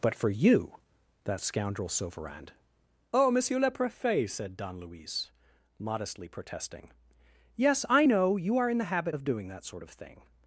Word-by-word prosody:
But 115 -1 +1
for 115 - 0
you, 100 +1 +4 0.5
that - - -4
scoundrel 100 -2 -3
Sauverand" 80 -3 -6 0.6
"Oh, 265 +1 +6
Monsieur 255 +1 +1
le 265 0 +4
Préfet!" 250 - -1
said 95 -2 -8
Don 95 -3 -9
Luis, 85 -3 -7 0.5
modestly 105 -4 -6
protesting. - - -11 0.6
"Yes, 280 +3 +3
I 275 +4 +7
know, 200 -6 +4
you 200 +7 0
are 245 -1 +2
in 235 - 0
the 230 - 0
habit 170 -4 -2
of 150 -3 -7
doing 110 -9 -3
that 95 -1 -14
sort - - -11
of - - -19
thing. - - -19
135 Hz, 165 wpm, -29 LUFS, -, 0.6 s, I